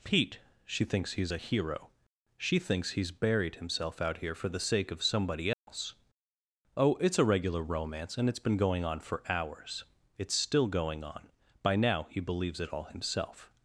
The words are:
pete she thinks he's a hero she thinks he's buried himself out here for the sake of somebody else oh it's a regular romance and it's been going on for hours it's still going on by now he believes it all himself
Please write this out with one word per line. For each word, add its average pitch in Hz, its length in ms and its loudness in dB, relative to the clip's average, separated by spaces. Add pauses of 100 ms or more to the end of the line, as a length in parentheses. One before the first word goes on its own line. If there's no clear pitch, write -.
pete - 360 2 (260)
she - 180 -2
thinks 101 300 0
he's 90 200 -2
a 87 60 -2
hero 82 560 -2 (480)
she - 220 2
thinks 92 320 0
he's 90 200 -2
buried 107 440 2
himself 82 460 -4
out 80 160 0
here 82 180 -4
for 98 140 -4
the 92 100 -4
sake 101 320 0
of 85 100 -6
somebody 87 480 0
else - 440 -8 (800)
oh 139 200 4
it's 180 220 2
a 156 60 6
regular 90 400 4
romance 80 540 -4
and 123 100 2
it's 120 120 0
been 107 180 2
going 92 260 4
on 80 160 -2
for - 300 -6
hours - 540 -2 (340)
it's 98 160 -4
still 147 320 2
going 80 380 -2
on - 240 -12 (340)
by 98 140 2
now 104 320 2
he 95 140 -2
believes 90 400 -2
it 82 100 -4
all 76 140 -6
himself - 680 -6 (120)